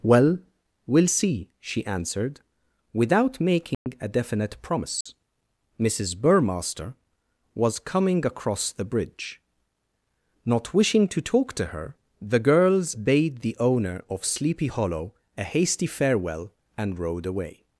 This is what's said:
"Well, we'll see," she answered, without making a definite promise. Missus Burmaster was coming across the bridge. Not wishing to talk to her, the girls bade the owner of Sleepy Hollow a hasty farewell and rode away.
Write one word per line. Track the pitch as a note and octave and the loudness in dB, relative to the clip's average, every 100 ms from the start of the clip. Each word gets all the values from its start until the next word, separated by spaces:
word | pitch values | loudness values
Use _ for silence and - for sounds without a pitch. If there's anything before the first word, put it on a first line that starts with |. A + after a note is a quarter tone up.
"Well, | A2 A#2+ C#3+ F3+ _ _ _ _ - | 6 6 6 2 _ _ _ _ 2
we'll | C#3+ | 4
see," | F3 - G3+ A#2 - _ | 4 2 0 -2 -6 _
she | - - | -6 -6
answered, | G#2+ F#2+ F2 F#2+ B2 C#3+ _ _ _ _ _ | -2 -4 -4 -4 -4 -6 _ _ _ _ _
without | A2 A#2 G3 B3+ - | -2 2 4 2 0
making | E3+ F3 - - B2+ - | 0 0 -2 -8 -8 -8
a | G#2+ | -2
definite | A#2+ A#2+ G#2+ G#2+ - | -2 -2 -2 -2 -6
promise. | - E3 E2 - - _ _ _ _ _ _ - | -4 -4 -4 -8 -10 _ _ _ _ _ _ -2
Missus | A2+ - F#2+ | -2 0 -6
Burmaster | F2 C#3+ F#3+ A2+ F2+ - - D#2+ - _ _ _ _ _ | 0 2 4 2 -2 -6 -10 -12 -14 _ _ _ _ _
was | - A#2 - | -2 -2 -2
coming | - F#3 F#3+ F3+ | -4 0 2 2
across | C3+ - A#2 G2+ - | -2 -4 -4 -4 -6
the | - | -6
bridge. | G#2 A#2 E2 - - - _ _ _ _ _ _ _ _ _ _ | -4 -4 -4 -8 -14 -14 _ _ _ _ _ _ _ _ _ _
Not | A#2 A#2+ - | -2 -2 0
wishing | F#3 G#3+ A3 G3+ | 2 4 4 2
to | - | 0
talk | - A#3+ C4 | 0 0 0
to | - F#2 | -4 -6
her, | D#2 D#2+ - _ _ | -6 -10 -14 _ _
the | G#2 A#2+ | -2 2
girls | A#2 D#3 F#3 F#3+ E3+ | 4 6 6 4 0
bade | A#2 G#2+ C#3+ D#3+ B2 | -4 2 2 2 -2
the | A2+ - | -6 0
owner | A#2+ B2+ G2 F2+ - | 2 2 0 -6 -8
of | F#2+ | -6
Sleepy | - - D3 E3+ C#3 | -4 -2 -2 0 -2
Hollow | B2 G2+ D#2+ F2+ _ _ - | -2 -2 -2 -6 _ _ -10
a | |
hasty | G2 D3+ F3 - E3+ | -2 0 0 0 -4
farewell | - C#3 A#2 F2 D#2+ F2 _ _ - | 0 0 2 -2 -6 -10 _ _ -6
and | G#2 F2+ | -6 -4
rode | E2+ E2+ F2 | -4 -4 -4
away. | F#2+ E2 - _ | -6 -8 -12 _